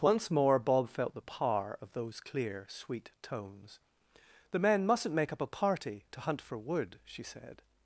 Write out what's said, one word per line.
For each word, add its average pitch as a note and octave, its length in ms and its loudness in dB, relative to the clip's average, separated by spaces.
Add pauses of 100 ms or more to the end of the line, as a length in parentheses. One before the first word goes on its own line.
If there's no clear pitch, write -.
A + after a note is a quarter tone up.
Once G#3+ 300 4
more C#3 260 6
Bob B2+ 320 2
felt - 240 -4
the - 80 -12
power A2 580 -2
of G#2 140 -16
those A2+ 260 -6
clear, G2+ 480 -6
sweet - 440 -10 (100)
tones. G2+ 580 -12 (720)
"The - 80 -2
men G3 280 6
mustn't G3+ 280 2
make D#3 180 2
up C#3 100 -6
a C#3 60 -2
party C#3+ 640 -2
to B2+ 100 -14
hunt D3 200 -2
for - 160 -10
wood," A#2 480 -4
she - 160 -14
said. A#2+ 400 -14 (240)